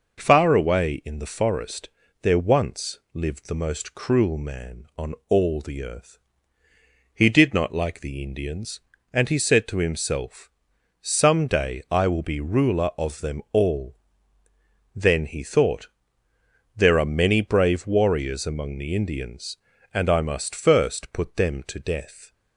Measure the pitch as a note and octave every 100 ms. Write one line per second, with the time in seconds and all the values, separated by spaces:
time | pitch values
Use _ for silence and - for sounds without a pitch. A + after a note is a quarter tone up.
0 | _ - - D3 E3+ B2 D#2+ F#2 E2 D2
1 | - D2+ D2 - A2+ D2+ A#1+ - - _
2 | _ _ G2 F2+ F2+ C#3 D2 - - -
3 | _ E2 D#2+ C#2 - D#2+ E2 D2 - -
4 | - B2+ G2+ D#2 D2 C2 B1 A#1+ B1 -
5 | D#2 - _ G2 F2 D#2 D#2 C#2 B1+ A#1
6 | - _ _ _ _ _ _ _ _ _
7 | _ _ A2+ C3 D3+ G2+ D#2+ E2 E2+ -
8 | C#2+ C3+ C2+ C2+ C#2+ E2+ A2 - _ _
9 | _ C3 B2+ D3+ - A#2+ - F#2+ E2+ E2
10 | - C#2 B1+ - - _ _ _ _ _
11 | - - D3+ D#3+ D3 D#2 C2+ B1+ - F2+
12 | F#2+ E2+ D#2+ D2 D2+ A2+ C#3 F2 F2 -
13 | D#2 D2 D#2 C#2+ - G#2+ G2 D2 B1+ _
14 | _ _ _ _ _ _ _ _ _ G2
15 | G2 E2 D#2 D#2+ - - A#2 B1 - _
16 | _ _ _ _ _ _ _ - F#2 E2
17 | D2+ D2+ F#2 G#2+ G#2 G2+ F2+ F2 G#2 G2+
18 | G#2 D#2+ C2 C2+ - D2+ C#2+ C#2 C#2+ F#2+
19 | G2 C#2 B1 A#1 - - _ _ _ G2
20 | F#2 E2 D#2 C#2+ - - - C#3+ C2 -
21 | - - E2+ - F2 C#2 - - D#2+ D#2
22 | - - - _ _